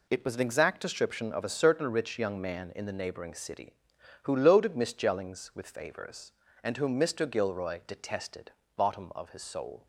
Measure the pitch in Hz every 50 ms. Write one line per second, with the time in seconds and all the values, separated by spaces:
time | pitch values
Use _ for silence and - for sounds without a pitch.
0 | _ _ 127 123 - 135 117 120 127 117 113 147 156 180 185 - - 175 - -
1 | 123 - - - 117 110 - 101 95 98 - - - 160 160 160 156 127 110 117
2 | 113 - - - 113 101 101 95 92 92 87 90 92 87 - - 104 101 98 95
3 | 92 92 90 87 87 85 85 - - - - - - - _ _ _ _ _ _
4 | - - - - _ - 139 131 135 160 185 214 208 214 170 131 117 - - -
5 | - 107 92 95 95 92 92 - - - _ 101 95 - - - 82 82 - -
6 | - - - - - - _ _ _ _ _ - - 117 120 123 147 135 127 131
7 | 160 165 - - 120 - 117 110 101 98 90 90 90 85 85 87 - - 98 _
8 | - - 107 92 - - - - - - _ _ _ _ _ - 101 101 - 104
9 | 95 82 - - 85 - - 78 - - - - 64 60 62 55 _